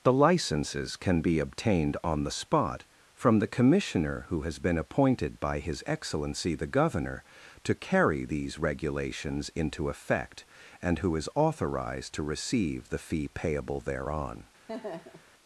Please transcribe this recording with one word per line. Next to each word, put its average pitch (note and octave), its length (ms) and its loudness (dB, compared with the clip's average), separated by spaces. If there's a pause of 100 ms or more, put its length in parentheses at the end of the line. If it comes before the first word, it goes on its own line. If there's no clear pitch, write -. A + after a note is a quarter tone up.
The B2+ 100 6
Licenses D#2 840 2
can F2 240 4
be E2 160 4
obtained D2 640 2
on D2+ 200 0
the C#2+ 80 -2
spot, F#2+ 540 -2 (280)
from A2+ 240 4
the G2+ 160 0
Commissioner F#2+ 760 2
who E2 120 0
has D#2 160 -4
been E2+ 220 2
appointed A#2 600 0
by D2 200 -2
His D2 260 -6
Excellency D#2 720 -4
the D#2+ 100 -4
Governor, D#2 580 -2 (400)
to A2 120 2
carry G2+ 500 2
these C#2 320 -4
regulations C#2+ 920 -2
into D2+ 400 -2
effect, - 540 -4 (380)
and F2 160 2
who E2 180 0
is D#2 200 -2
authorized C#2 800 -2
to D#2+ 80 -4
receive D2 680 -2
the D#2 80 -4
fee D2 300 -4
payable C#2+ 520 -4
thereon. C2 680 -6 (1000)